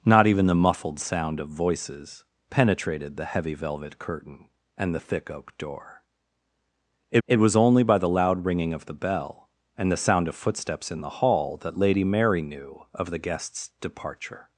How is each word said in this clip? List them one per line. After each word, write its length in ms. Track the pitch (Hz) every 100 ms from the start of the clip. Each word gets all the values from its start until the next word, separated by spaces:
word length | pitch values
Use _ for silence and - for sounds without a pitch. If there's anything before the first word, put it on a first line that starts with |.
Not 220 | - 110
even 220 | 107 98 92
the 80 |
muffled 440 | 87 90 85 82 73
sound 400 | - 87 80 78
of 100 | 76
voices 720 | 76 87 80 - 71 71 - _ _ _
penetrated 680 | - 117 92 - 78 71 71
the 80 |
heavy 280 | 76 95 80
velvet 460 | 73 78 73 73 -
curtain 480 | - 80 73 71 - _ _ -
and 180 | 95
the 40 | 82
thick 300 | - 85 -
oak 260 | 76 - -
door. 440 | 76 69 - - _ _ _ _ _ _ _ _ _ _ _
It 120 | 117 -
it 120 | 120
was 180 | 110 107
only 260 | 117 123
by 160 | 113 101
the 100 | 90
loud 380 | 90 90 90 90
ringing 260 | 87 82
of 140 | 80 -
the 80 |
bell 560 | 76 92 90 71 - _ _ _ -
and 160 | 95
the 40 | 85
sound 300 | - 92 82
of 80 |
footsteps 560 | - - - - 76 -
in 120 | 80
the 80 | 76
hall 480 | - 127 90 71 76
that 180 | 85 95
Lady 260 | 98 98
Mary 380 | 95 104 113 90
knew 460 | 76 71 69 78 -
of 160 | - 87
the 80 | 85
guest's 520 | 87 80 - - - _
departure. 720 | 90 - 78 69 - - -